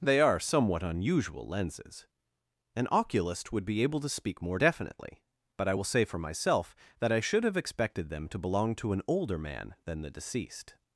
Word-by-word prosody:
"They 140 -4 +6
are 150 - +7
somewhat 105 - +3
unusual 90 -1 -1
lenses; 90 -2 -6 0.7
an 120 +2 0
oculist 180 - +1
would 105 -4 -2
be 110 +1 +1
able 150 +3 +2
to 145 0 -4
speak 105 -7 -4
more 90 +2 -3
definitely, - - +1 0.3
but 95 - -1
I 95 - +3
will 95 +1 -1
say 115 +2 +4
for 85 - -7
myself 80 -1 0 0.2
that 115 -1 +2
I 115 - +4
should 215 - +2
have 215 -5 +2
expected 110 - -2
them 75 -1 -7
to - - -8
belong 105 +5 +1
to 110 -3 -2
an 95 - 0
older 150 - 0
man 75 -4 -9
than 80 -2 -6
the 75 - -9
deceased." - - -7
100 Hz, 190 wpm, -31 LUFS, 85-125 Hz, 0.7 s, are